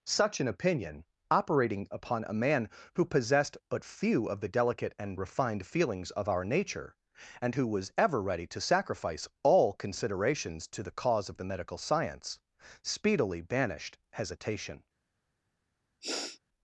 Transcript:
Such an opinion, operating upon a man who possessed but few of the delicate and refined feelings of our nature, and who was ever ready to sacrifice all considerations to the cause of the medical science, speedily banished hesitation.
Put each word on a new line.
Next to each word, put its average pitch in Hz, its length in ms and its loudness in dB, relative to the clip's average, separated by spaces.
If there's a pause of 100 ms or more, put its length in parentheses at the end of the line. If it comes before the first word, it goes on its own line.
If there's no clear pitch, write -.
Such - 320 2
an 139 80 2
opinion, 110 580 -2 (240)
operating 123 600 2
upon - 320 -4
a - 100 -6
man 117 380 2 (240)
who 175 100 2
possessed 139 500 2 (140)
but 113 160 -2
few 190 400 0
of 101 160 -4
the 104 80 -4
delicate 120 480 0
and 98 240 -6
refined 104 480 -2
feelings 110 460 -2
of 104 160 -2
our 90 160 2
nature, 110 520 -2 (460)
and 123 140 0
who 135 120 2
was 101 320 -2
ever 170 240 4
ready 90 240 -2
to - 160 -8
sacrifice 104 680 0 (120)
all 143 300 8
considerations 98 960 -2
to - 160 -10
the - 140 -10
cause 110 320 0
of 95 80 -12
the 95 80 -8
medical 92 320 -6
science, 117 640 -2 (420)
speedily 123 560 0
banished 98 580 -4 (140)
hesitation. 92 720 -6 (1800)